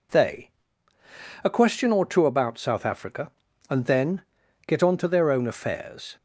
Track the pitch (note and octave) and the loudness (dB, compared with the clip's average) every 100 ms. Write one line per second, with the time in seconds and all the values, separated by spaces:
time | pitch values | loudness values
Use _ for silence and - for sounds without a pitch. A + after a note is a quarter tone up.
0 | _ E3 G2+ D2 - _ _ _ _ _ | _ 2 2 -2 -18 _ _ _ _ _
1 | - - - - G3+ - A#3 - B3 G#3 | -20 -20 -20 -6 -4 2 2 2 0 0
2 | F3 F#3 D3+ C3 A#2+ A2+ - A#2 A2+ G2 | 2 2 4 2 -2 -4 -4 -2 -2 -6
3 | - - - _ _ _ _ C3+ B2 C3 | -10 -10 -12 _ _ _ _ -2 2 2
4 | C#3+ F#3+ _ _ _ _ - D3+ F3+ F3+ | 2 -4 _ _ _ _ -4 2 2 2
5 | F3 F3+ D#3+ C3+ A#2+ - - - - - | 0 2 2 2 -2 -4 -6 -6 -10 -16
6 | - - | -18 -18